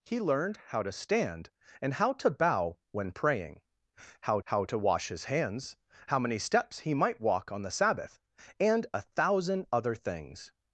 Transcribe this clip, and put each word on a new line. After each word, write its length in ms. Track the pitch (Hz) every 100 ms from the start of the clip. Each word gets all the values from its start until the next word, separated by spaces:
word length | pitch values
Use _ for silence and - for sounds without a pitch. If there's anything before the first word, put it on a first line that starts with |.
He 160 | - 240
learned 380 | 185 135 180 214
how 240 | - 117
to 100 | 98
stand 600 | - - 220 135 82 82 _ - -
and 140 | 135
how 200 | 135 220
to 180 | 269 254
bow 480 | 143 170 110 85 - _
when 220 | 104 98
praying, 500 | - 147 123 80 73 _ _ _ - - -
how 180 | - 107
how 180 | - 104
to 160 | 95 113
wash 300 | 101 85 -
his 160 | 90
hands, 520 | - 143 127 110 - - _ - -
how 100 | 139
many 220 | 123 110
steps 400 | - - - -
he 160 | 156
might 260 | 143 208 -
walk 300 | 110 92 -
on 100 | 101
the 80 | 95
Sabbath, 500 | - 208 123 - _ _ _ - -
and 280 | 208 226 -
a 120 | 101
thousand 640 | - - 165 196 175 190 -
other 220 | 120 117
things. 580 | 113 - 85 71 - - _ _